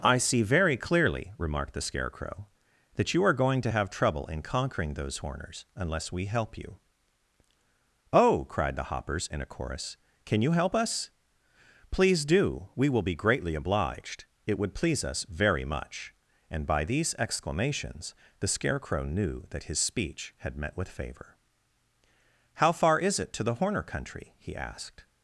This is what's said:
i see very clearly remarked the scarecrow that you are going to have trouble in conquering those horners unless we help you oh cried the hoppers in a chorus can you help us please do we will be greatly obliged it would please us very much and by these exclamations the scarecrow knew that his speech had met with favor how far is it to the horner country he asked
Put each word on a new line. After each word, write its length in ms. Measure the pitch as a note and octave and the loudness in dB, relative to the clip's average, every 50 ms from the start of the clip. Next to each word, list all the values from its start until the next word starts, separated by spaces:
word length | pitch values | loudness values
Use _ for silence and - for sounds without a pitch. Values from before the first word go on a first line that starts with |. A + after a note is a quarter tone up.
| - | 6
i 140 | A#2+ B2 | 6 4
see 240 | B2 - - - A#2+ | 4 4 2 2 2
very 360 | A2 G2 C3+ F3 G3 E3+ C3+ | 4 4 4 4 6 4 2
clearly 560 | G#2+ - - F3 E3+ D#3+ G#2+ C#2+ C2 - - - | 0 0 2 4 4 4 4 2 0 -6 -10 -6
remarked 360 | - E2+ D#2 D2 D2 C#2 - - | -4 -2 -2 0 -2 -2 -4 -6
the 80 | C#2+ | -6
scarecrow 680 | - - - C#2 B1+ A#1 - - - - - - G#2 _ _ _ _ _ _ _ _ _ _ | -6 -4 -4 -4 -4 -4 -6 -8 -10 -10 -10 -12 -14 _ _ _ _ _ _ _ _ _ _
that 180 | - G#2 - - | -2 -2 2 4
you 100 | E3 G3 | 4 4
are 100 | G3+ D3 | 4 4
going 280 | B2 C3 C3 C3 C3 | 6 4 4 4 2
to 100 | A#2 A#2 | 2 2
have 220 | G#2+ A2 G2+ F#2 | 2 2 0 0
trouble 360 | - - C3 A2 D#2+ D2 - | 0 2 2 2 2 0 -6
in 160 | - D#2+ D#2 | -4 -6 -6
conquering 520 | D2+ - - B2+ C3 C3 - - E2+ D2 C#2+ | -6 -2 -2 -2 -2 0 -2 -2 -2 -2 -2
those 220 | C#2 C#2+ C#2 - | -4 -6 -6 -6
horners 480 | - - D2 C#2 C#2+ - - - - - _ _ | -8 -8 -8 -8 -10 -12 -14 -16 -18 -18 _ _
unless 380 | - F#2 E2 D#2+ D#2+ - - | -6 -4 -2 -2 -4 -4 -4
we 140 | F2+ F2+ F#2+ | -4 -4 -4
help 300 | G2 A2+ A#2 A2 - - | -2 -2 -2 -2 -4 -8
you 220 | - - - F#2+ - _ _ _ _ _ _ _ _ _ _ _ _ _ _ _ _ _ _ _ _ _ _ _ _ _ _ | -14 -14 -14 -16 -20 _ _ _ _ _ _ _ _ _ _ _ _ _ _ _ _ _ _ _ _ _ _ _ _ _ _
oh 320 | - F3+ A#3+ B3 E3+ E2+ C2+ | 6 6 8 8 4 2 0
cried 320 | - - - D#2 C#2 C2+ | -4 -2 0 0 0 0
the 140 | C2+ C2 - | -4 -6 -6
hoppers 360 | D2 B1+ - - C#2+ F2 - - | -6 -6 -4 -4 -4 -4 -4 -6
in 120 | D#2+ D2 | -6 -8
a 60 | C2 | -8
chorus 500 | - - - C2 B1 B1+ - - - - _ _ _ _ _ _ | -8 -8 -10 -8 -8 -8 -8 -10 -12 -14 _ _ _ _ _ _
can 180 | - A2 G#2+ | 0 2 2
you 80 | A2+ D3 | 4 4
help 240 | E3+ E3+ E3+ F#3+ - | 2 2 2 2 2
us 360 | A3 A#3 A3+ - - - - _ _ _ _ _ _ _ _ _ _ _ - _ _ - _ | 0 0 0 -4 -6 -8 -10 _ _ _ _ _ _ _ _ _ _ _ -20 _ _ -10 _
please 320 | - - F#3+ F#3+ F#3 E3 D3 | 2 4 6 6 6 4 4
do 460 | C#3+ E3 G3+ E3+ F2+ C2 C2+ F#2 - _ | 4 6 6 6 2 0 -4 -10 -10 _
we 140 | A#2 C3 D3 | 0 2 4
will 140 | B2+ A2+ | 4 2
be 120 | F2 F#2 E2+ | 2 2 -2
greatly 400 | - - G#2+ B2 - - E2+ D#2 | 2 4 4 4 4 0 -2 -2
obliged 680 | D2+ D2 F2 G2 G#2 F2+ C2 A#1+ - - - - - - _ _ _ _ | -2 0 2 2 2 2 0 -4 -8 -12 -14 -14 -14 -16 _ _ _ _
it 120 | - G#2 F#2 | -2 0 0
would 160 | G#2 F#2 - | 0 -4 -2
please 300 | - - E3+ D3+ - - | -2 0 0 0 0 -2
us 200 | C2 - - - - | -4 -4 -6 -8 -8
very 360 | E2+ D#2 G2+ G#2 F2 C2+ C2 | 0 2 4 4 4 2 0
much 480 | C#2 D2+ C2+ - - - - - - _ _ _ _ _ _ _ _ | -2 -4 -4 -6 -8 -12 -14 -14 -14 _ _ _ _ _ _ _ _
and 160 | D#2+ D#2 D2 | -6 -4 0
by 180 | D2 D#2 D2+ D#2 | 2 2 2 2
these 300 | - B2 D3+ E3 - - | 0 0 0 0 -2 -2
exclamations 1000 | - A#2 - - - - - C#2+ F2 A#2 D3 C#3+ - - - - D#2+ - - - _ - _ _ _ | -4 -4 -4 -4 -6 -6 -4 -2 -2 -2 -2 -2 -4 -8 -8 -10 -12 -14 -14 -16 _ -20 _ _ _
the 80 | - F#2+ | -4 -2
scarecrow 540 | - - - C#3 C3+ C#3 - - - D2 | -2 -2 -2 -2 -2 -2 -2 -4 -2 -2
knew 420 | C#2 C#2 D#2 G2 G#2+ D#2+ B1+ B1 - - | -2 -2 -2 0 0 -2 -2 -6 -10 -10
that 160 | - D2+ - | -10 -10 -8
his 140 | - D2+ - | -6 -4 -2
speech 540 | - - _ B2 G2 C#2+ - - - - _ _ | -2 -2 _ -2 -4 -4 -6 -12 -14 -14 _ _
had 200 | - - C2 C#2 | -10 -8 -6 -6
met 180 | D2+ - - | -8 -6 -4
with 120 | F2+ F#2 - | -6 -6 -6
favor 500 | - - C#2 A#1+ B1 - - - _ _ _ _ _ _ _ _ _ _ _ _ _ _ _ _ _ _ _ _ _ _ _ _ _ | -6 -8 -8 -8 -10 -14 -20 -20 _ _ _ _ _ _ _ _ _ _ _ _ _ _ _ _ _ _ _ _ _ _ _ _ _
how 160 | - D3+ E3 | 2 4 4
far 300 | E3+ - - E3 D#3 - | 4 4 4 4 4 4
is 180 | E3+ G3+ G3+ - | 2 0 0 0
it 140 | F#2 - | -4 -6
to 100 | - - | -4 -4
the 120 | G#2+ A#2 A#2 | -2 -2 0
horner 280 | A#2+ F#3 G3+ G#3 A#2 | 0 -2 0 0 -4
country 520 | - - - D#2 B1+ - - - - - _ _ | -6 -6 -8 -8 -8 -8 -12 -16 -16 -18 _ _
he 160 | - - - | -12 -10 -8
asked 500 | - C2+ A1+ - - - - _ - - _ _ _ | -8 -8 -10 -10 -12 -14 -16 _ -20 -20 _ _ _